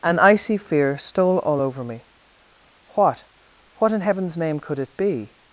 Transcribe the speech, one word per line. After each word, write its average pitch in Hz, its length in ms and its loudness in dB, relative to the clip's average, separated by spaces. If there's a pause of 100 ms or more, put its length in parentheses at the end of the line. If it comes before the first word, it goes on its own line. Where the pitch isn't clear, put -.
"An 170 140 0
icy 208 400 4
fear 143 400 0
stole 185 420 0
all 147 220 -2
over 135 240 -4
me! 120 240 -12 (880)
What! 185 300 2 (520)
what 220 160 0
in 214 100 -2
Heaven's 185 360 -2
name 160 220 -2
could 143 220 -8
it 131 160 -8
be? 156 400 -4 (160)